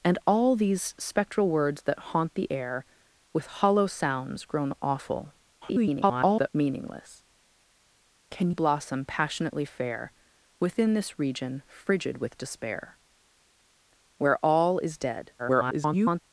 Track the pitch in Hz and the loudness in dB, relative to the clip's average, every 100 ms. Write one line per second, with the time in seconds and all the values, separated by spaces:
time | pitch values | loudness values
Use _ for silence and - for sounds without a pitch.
0 | 175 180 - 214 254 240 202 190 - - | 2 2 2 4 4 4 2 0 -4 -8
1 | - - 202 - 196 160 147 147 - 143 | -4 -2 0 0 2 2 0 0 -4 -4
2 | - 165 160 - - 139 123 127 - _ | -2 -2 0 -4 -4 -4 -6 -8 -10 _
3 | _ _ _ 160 - - 202 202 196 - | _ _ _ -6 -6 2 4 4 2 0
4 | 147 131 131 - - 151 139 139 143 139 | -2 -2 -6 -10 -6 -2 -2 -2 -2 -2
5 | - - 151 _ _ _ - - 208 143 | -2 -6 -6 _ _ _ -2 2 2 4
6 | 196 127 170 214 - 151 143 - - - | 2 4 4 4 2 2 0 -2 -8 -14
7 | - - _ _ _ _ _ _ _ _ | -18 -20 _ _ _ _ _ _ _ _
8 | _ _ _ - 180 175 160 147 - 135 | _ _ _ -2 -2 2 0 0 -2 -8
9 | 139 - 151 - 165 143 147 - 123 113 | -6 -2 -2 -2 -4 -4 -6 -4 -6 -6
10 | 120 _ _ _ _ _ 180 - 220 214 | -10 _ _ _ _ _ -2 2 2 2
11 | - - 139 127 127 135 _ - - 196 | -2 -4 -2 -2 -6 -8 _ -10 -2 0
12 | - 123 117 - - - 113 98 - - | -2 -4 -6 -8 -12 -8 -8 -8 -10 -20
13 | _ _ _ _ _ _ _ _ _ _ | _ _ _ _ _ _ _ _ _ _
14 | _ _ 143 - 156 160 175 185 165 156 | _ _ 2 4 4 4 4 2 -2 -4
15 | 127 117 - _ 123 127 123 143 151 175 | -6 -6 -12 _ 2 2 2 0 0 2
16 | 214 170 _ | 0 -2 _